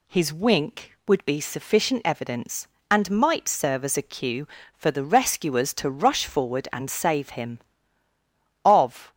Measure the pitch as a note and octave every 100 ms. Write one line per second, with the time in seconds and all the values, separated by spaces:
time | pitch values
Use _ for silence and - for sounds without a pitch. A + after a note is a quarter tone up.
0 | _ F#3+ D3+ D#3 A3+ F#3 D3+ - - _
1 | - G3 - D3 - D3+ - G#3+ - C4
2 | E3+ D3 - A#2+ - - - _ _ G#3
3 | G3 G3+ D4 - - - D3 C3 C3+ C#3+
4 | - - C3 A#2+ D3 - - _ D#3+ C#3
5 | C#3 A#3 B3+ - E3 B2 C#3 - C#3+ C3+
6 | A#3 - - - B2 B2+ - B2 C3 -
7 | F3 D3+ C3+ - A#2 A#2 _ _ _ _
8 | _ _ _ _ _ _ G3 G3+ B2+ -
9 | -